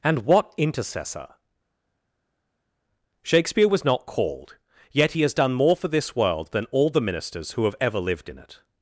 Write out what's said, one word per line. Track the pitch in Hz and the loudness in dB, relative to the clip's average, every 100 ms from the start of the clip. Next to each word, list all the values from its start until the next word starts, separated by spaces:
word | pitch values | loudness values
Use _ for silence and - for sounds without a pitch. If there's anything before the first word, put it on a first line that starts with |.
And | 151 151 | 0 0
what | 107 190 - - | 4 2 2 -4
intercessor! | 151 139 110 - 76 78 65 _ _ _ _ _ _ _ _ _ _ _ _ _ _ _ _ _ _ _ | -2 -2 -6 -8 -10 -12 -14 _ _ _ _ _ _ _ _ _ _ _ _ _ _ _ _ _ _ _
Shakespeare | - 165 165 - 208 | 2 2 2 2 4
was | 190 | 4
not | 139 127 | 0 -2
called. | - - 90 67 67 - _ _ _ | -2 -4 -2 -4 -14 -20 _ _ _
Yet | 139 151 | 0 2
he | 160 | 2
has | 147 | 0
done | - 135 | 2 0
more | 127 147 180 | 2 2 2
for | 170 | 0
this | 156 - | -2 -2
world | 123 101 80 82 | 0 0 0 -4
than | 107 113 | -6 -2
all | 135 151 | 0 2
the | 156 | 2
ministers | 107 82 - 87 76 | 0 -4 -8 -10 -8
who | - | -2
have | 107 107 | -2 0
ever | 127 107 | -2 -2
lived | 90 85 - | -4 -4 -8
in | 67 | -18
it. | - - _ _ | -20 -20 _ _